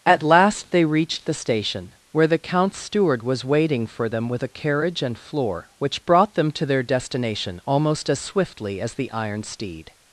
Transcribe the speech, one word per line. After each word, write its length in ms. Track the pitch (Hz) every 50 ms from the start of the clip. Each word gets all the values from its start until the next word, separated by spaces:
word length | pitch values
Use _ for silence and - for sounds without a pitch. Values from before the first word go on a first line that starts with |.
| _
At 200 | 170 180 151 151
last 480 | 151 165 175 190 208 208 - - -
they 120 | - 175 165
reached 440 | 156 156 156 165 - - - -
the 60 | - -
station, 600 | - - - 120 110 104 - - 101 90 90 - _ _ _
where 140 | - 151 160
the 140 | 156 165 156
Count's 400 | - - 180 180 185 196 - -
steward 420 | - - - 208 196 165 135 117
was 240 | 110 123 131 120 127
waiting 400 | 131 147 151 160 156 143 120 113
for 240 | 107 - - 120 110
them 200 | 117 113 117 120
with 120 | 123 120
a 60 | 139
carriage 560 | 127 _ - - 151 143 147 160 180 170 - 147
and 120 | 123 113
floor, 540 | - - - - 147 127 107 87 82 - _ _
which 300 | _ 139 139 - - _
brought 260 | - 175 175 202 208 _
them 160 | - 151 151 147
to 120 | - 165
their 160 | 135 139 135
destination 800 | 127 117 135 127 - - - 131 123 113 107 - - 104 90 90 _
almost 420 | - 139 143 156 151 151 - - -
as 80 | 143
swiftly 640 | - - - - 196 180 - - - 107 101 101 92
as 140 | 104 117 -
the 180 | - 131 -
iron 320 | 110 113 110 107 104 107 104
steed. 480 | - - - 113 95 82 80 78 - _ _ _ _